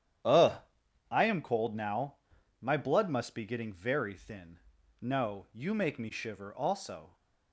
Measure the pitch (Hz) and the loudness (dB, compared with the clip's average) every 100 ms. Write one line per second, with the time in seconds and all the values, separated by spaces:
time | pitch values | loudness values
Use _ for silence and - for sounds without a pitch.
0 | _ _ - 156 131 - - _ _ _ | _ _ 6 8 8 4 -16 _ _ _
1 | _ 123 214 185 - 117 110 107 104 107 | _ 2 2 2 0 0 0 -2 -4 -2
2 | 143 - _ - _ _ 117 147 123 170 | -4 -10 _ -20 _ _ -2 0 2 2
3 | 202 131 - - 104 117 113 87 110 143 | 2 0 -2 -8 -6 -4 -6 -4 -2 0
4 | 107 92 - 104 85 85 - _ _ _ | -2 -8 -14 -14 -14 -20 -20 _ _ _
5 | 117 135 113 101 90 113 156 220 170 - | -2 0 0 -4 -12 -8 -4 -2 -2 -2
6 | 113 - 117 98 101 110 151 202 - 87 | -8 -6 -8 -8 -12 -4 -4 -4 -8 -12
7 | 82 _ _ _ _ | -14 _ _ _ _